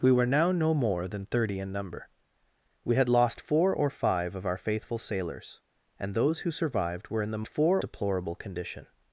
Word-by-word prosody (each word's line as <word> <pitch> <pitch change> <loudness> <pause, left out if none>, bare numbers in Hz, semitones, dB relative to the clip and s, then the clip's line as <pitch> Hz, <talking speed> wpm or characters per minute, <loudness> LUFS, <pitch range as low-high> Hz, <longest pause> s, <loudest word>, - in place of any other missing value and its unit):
We 130 - +7
were 125 -1 +5
now 150 +8 +4
no 160 -3 +2
more 100 - 0
than 100 +1 -7
thirty 110 -3 0
in 95 0 -5
number. 100 -3 -7 0.7
We 120 - +2
had 130 -1 +4
lost 120 -1 +4
four 165 +6 +3
or 145 -5 +1
five 90 -7 0
of 95 0 -5
our 90 +1 0
faithful 110 +4 -3
sailors, 95 -6 -5 0.4
and 100 0 -5
those 155 +8 +2
who - - -2
survived 105 - -2
were 110 -1 -1
in 105 - -2
the 110 0 -4
four 165 +9 +3
deplorable 90 -4 -3
condition. 90 -4 -8
110 Hz, 190 wpm, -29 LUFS, 95-135 Hz, 0.7 s, We